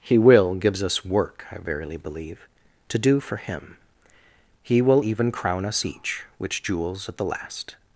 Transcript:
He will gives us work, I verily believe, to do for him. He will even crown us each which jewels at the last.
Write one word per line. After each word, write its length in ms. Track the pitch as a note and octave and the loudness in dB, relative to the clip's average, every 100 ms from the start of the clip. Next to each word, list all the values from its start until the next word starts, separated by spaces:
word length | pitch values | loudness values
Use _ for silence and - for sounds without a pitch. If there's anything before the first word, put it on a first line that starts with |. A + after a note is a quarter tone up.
He 160 | - A#2 | 4 6
will 380 | A#2 A#2 F#2 | 8 8 6
gives 260 | F#2 G#2 F#2+ | 0 -2 0
us 240 | F#2+ - | -4 -4
work, 400 | F#2+ G2+ E2+ - - | 0 0 -2 -8 -18
I 60 | - | -12
verily 400 | F2 D2+ D#2 D#2+ | -8 -6 -8 -10
believe, 500 | D#2 D#2 D#2+ - - _ _ _ _ | -10 -10 -12 -14 -20 _ _ _ _
to 80 | A2+ | 0
do 220 | C3 C#3 | 2 2
for 180 | - A#2 | -2 -10
him. 400 | - E2+ - - _ _ _ _ _ _ _ _ | -8 -10 -12 -20 _ _ _ _ _ _ _ _
He 200 | - A#2+ | 0 2
will 240 | B2+ C3+ | 6 4
even 300 | G#2+ G#2+ A#2+ | 2 0 -2
crown 320 | - - F#2 | -2 -4 -4
us 200 | G2+ - | -4 -4
each 380 | - - - - - _ | -6 -8 -10 -10 -14 _
which 240 | G2 - | -8 -6
jewels 480 | - F2 E2+ F#2+ - | -4 -4 -4 -6 -12
at 80 | - | -6
the 80 | |
last. 520 | F#2+ - - - - - _ | -6 -6 -10 -14 -16 -20 _